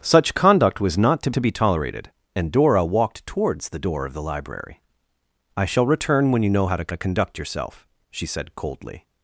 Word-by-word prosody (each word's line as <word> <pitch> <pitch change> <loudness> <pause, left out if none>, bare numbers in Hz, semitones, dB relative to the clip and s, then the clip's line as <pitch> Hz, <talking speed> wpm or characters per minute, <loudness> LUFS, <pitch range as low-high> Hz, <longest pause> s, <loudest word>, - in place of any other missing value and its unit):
Such 165 -2 +5
conduct 190 - +5
was 95 -1 0
not 120 +9 +3
to 135 - -2
to 130 - -1
be 120 -2 0
tolerated, 90 -9 -1 0.2
and 85 -3 -3
Dora 125 - +4
walked 110 +6 -1
towards - - -3
the - - -10
door 70 - -4
of 65 - -9
the 75 - -9
library. 75 -3 -9 0.8
"I 100 - +1
shall 125 +6 +1
return 140 -3 +2
when 115 -2 +2
you 100 - +2
know 100 -1 +2
how 95 -1 -2
to 85 +1 -7
to 85 - -8
conduct 95 -2 -2
yourself," - - -8 0.2
she - - -7
said - - -7
coldly. - - -11
100 Hz, 200 wpm, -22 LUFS, 85-135 Hz, 0.8 s, Such